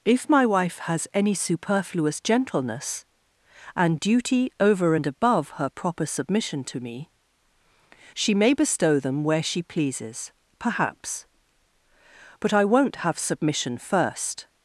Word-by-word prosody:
If 235 +4 +3
my 280 -5 +6
wife 185 -4 +1
has 165 -1 -3
any 200 +1 +2
superfluous 175 -3 -1
gentleness, 175 - -1 0.7
and 165 -3 +2
duty 245 - +2
over 190 -5 +4
and 155 -2 +1
above 155 - +1
her 135 -3 -4
proper 165 +1 -5
submission 185 -4 -2
to 135 - -8
me, 125 +6 -12 1.0
she 220 - +2
may 215 +7 +5
bestow 175 - +3
them 140 +2 -3
where 155 +1 +2
she 175 +2 -2
pleases, 135 -10 -5 0.3
perhaps; - - -3 1.2
but 215 - 0
I 205 -1 +5
won't 250 +3 +3
have 165 -3 -2
submission 135 -6 -1
first! - - -2
175 Hz, 125 wpm, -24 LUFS, 150-215 Hz, 1.2 s, my